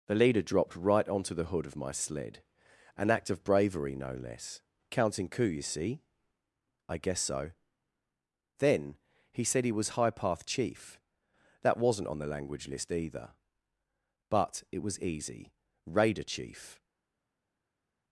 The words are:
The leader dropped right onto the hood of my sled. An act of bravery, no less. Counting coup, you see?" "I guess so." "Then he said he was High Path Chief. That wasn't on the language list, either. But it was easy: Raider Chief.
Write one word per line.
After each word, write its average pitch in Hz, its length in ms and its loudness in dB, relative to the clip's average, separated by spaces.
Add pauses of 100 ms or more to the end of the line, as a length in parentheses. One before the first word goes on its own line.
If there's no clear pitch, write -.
The 104 80 2
leader 117 260 6
dropped 90 340 2
right 101 320 4
onto 95 280 -2
the 82 100 0
hood 82 200 -2
of 69 100 -12
my 69 160 -6
sled. 67 520 -6 (540)
An 104 140 2
act 107 180 2
of 95 140 -4
bravery, 95 520 2
no 65 180 -6
less. 62 480 -12 (280)
Counting 104 400 0
coup, 107 260 0
you 71 60 -4
see?" 98 400 -4 (880)
"I 82 80 -4
guess 90 240 -2
so." 71 300 -4 (1040)
"Then 82 400 2 (340)
he 123 120 -4
said 127 200 2
he 123 80 2
was 104 180 0
High 117 200 2
Path 92 360 -2
Chief. - 540 -4 (640)
That - 160 4
wasn't 113 300 2
on 76 100 -4
the 76 80 -4
language 71 400 -6
list, 69 240 -8
either. 80 440 -4 (960)
But - 420 2
it 92 80 -4
was 98 200 -6
easy: 73 520 -6 (340)
Raider 98 380 2
Chief. - 560 -12 (1300)